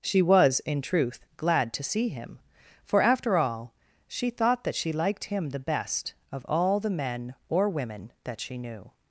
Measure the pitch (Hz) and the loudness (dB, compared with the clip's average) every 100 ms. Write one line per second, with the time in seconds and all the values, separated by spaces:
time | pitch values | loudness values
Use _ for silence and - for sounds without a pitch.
0 | - 190 170 190 143 131 - 147 - 175 | 2 2 6 8 6 4 -2 -4 0 0
1 | 123 - - - 165 160 117 - 135 214 | 0 -4 -20 -6 0 0 0 -4 -4 -2
2 | 240 131 117 - _ _ - _ - 202 | -2 -6 -12 -16 _ _ -20 _ 0 4
3 | 196 254 240 185 131 113 117 _ _ _ | 4 2 2 2 2 -2 -10 _ _ _
4 | _ - 247 - 233 247 - - 165 156 | _ -4 -4 2 2 2 -2 -4 -2 0
5 | 175 208 - 202 156 135 131 139 101 - | -2 -2 -4 -4 -2 -4 -2 -4 -2 -6
6 | - - _ 135 - 160 180 202 208 175 | -6 -14 _ -10 -2 0 2 2 0 -2
7 | 135 120 120 - _ 165 208 160 120 107 | -2 -4 -8 -12 _ 0 0 -2 -4 -6
8 | 113 _ - 113 - 127 120 110 - _ | -12 _ -10 -8 -8 -8 -8 -10 -14 _
9 | _ | _